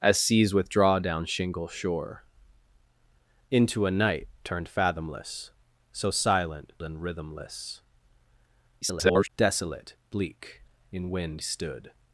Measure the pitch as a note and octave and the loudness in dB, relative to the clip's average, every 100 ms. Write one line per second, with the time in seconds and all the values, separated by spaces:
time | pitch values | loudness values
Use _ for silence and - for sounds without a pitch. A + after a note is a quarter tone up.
0 | F2 G2 - A2+ G#2+ G2 - G#2 G2 F#2+ | 4 4 4 4 6 4 2 4 4 4
1 | F2+ D#2+ E2 - F#2 F2 E2+ - F#2 E2 | 0 -4 -4 -4 -4 -4 -8 -4 -2 -2
2 | D2 A#2 _ _ _ _ _ _ _ _ | -6 -14 _ _ _ _ _ _ _ _
3 | _ _ _ _ _ B2 A#2 A2 G2 F#2+ | _ _ _ _ _ 4 4 4 0 2
4 | G2 D#2+ - - - F2 E2+ - F#2 D#2+ | 2 0 -8 -16 -6 -6 -4 0 0 0
5 | D#2+ D2 - - - _ _ _ _ - | -8 -10 -12 -14 -16 _ _ _ _ -6
6 | G2+ - A2+ F#2+ E2+ D2+ - _ D#2+ D#2+ | -4 0 2 2 2 -8 -16 _ -10 -8
7 | F2 E2 D#2 D#2 - - - - _ _ | -8 -8 -10 -12 -14 -14 -14 -16 _ _
8 | _ _ _ _ _ _ _ _ - F2 | _ _ _ _ _ _ _ _ -6 2
9 | F2+ F2+ G2 - A2 - F2 D2 - - | 4 4 2 2 2 2 -6 -8 -14 -20
10 | _ G2+ E2+ - - - - _ _ F#2 | _ -4 -4 -6 -20 -20 -20 _ _ -8
11 | F2+ F#2 E2 D#2 - - D#2+ B1+ - _ | -4 -4 -4 -6 -8 -8 -8 -10 -16 _
12 | _ | _